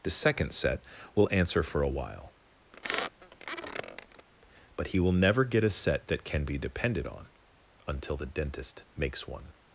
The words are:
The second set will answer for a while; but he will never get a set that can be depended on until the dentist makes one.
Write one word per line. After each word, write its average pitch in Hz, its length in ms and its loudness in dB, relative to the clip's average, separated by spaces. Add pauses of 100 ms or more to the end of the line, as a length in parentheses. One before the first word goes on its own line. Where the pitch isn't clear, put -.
The 95 60 -4
second - 420 2
set - 300 4 (320)
will 101 180 6
answer 87 300 4
for 76 220 0
a 69 60 2
while; 53 440 -8 (2500)
but 85 120 -4
he 92 120 0
will 90 120 4
never 95 320 4
get 117 200 2
a 107 60 2
set - 380 2
that - 160 -2
can 73 220 -4
be 69 120 -4
depended 95 480 -4
on - 220 -12 (600)
until 71 280 -6
the 73 100 -8
dentist - 580 -6 (120)
makes 69 320 -4
one. - 280 -14 (180)